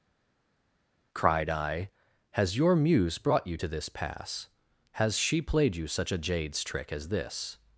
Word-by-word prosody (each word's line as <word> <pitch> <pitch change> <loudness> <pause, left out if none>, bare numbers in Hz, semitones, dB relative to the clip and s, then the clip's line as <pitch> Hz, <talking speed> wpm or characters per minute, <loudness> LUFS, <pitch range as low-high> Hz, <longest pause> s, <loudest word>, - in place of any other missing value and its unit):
cried 80 0 +3
I, 80 +4 -2 0.4
has 100 +2 +1
your 175 +4 +6
muse 145 - +4
brought - - +2
you 85 -2 -5
to 85 +2 -4
this 75 -1 -5
pass? - - -7 0.4
Has 110 -2 +1
she 160 +2 +3
played 145 - +2
you 80 -1 -5
such 75 +6 -2
a 95 - 0
jade's 80 -2 -2
trick - - -6
as 75 +2 -6
this 105 -4 -4
85 Hz, 155 wpm, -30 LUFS, 80-110 Hz, 0.4 s, your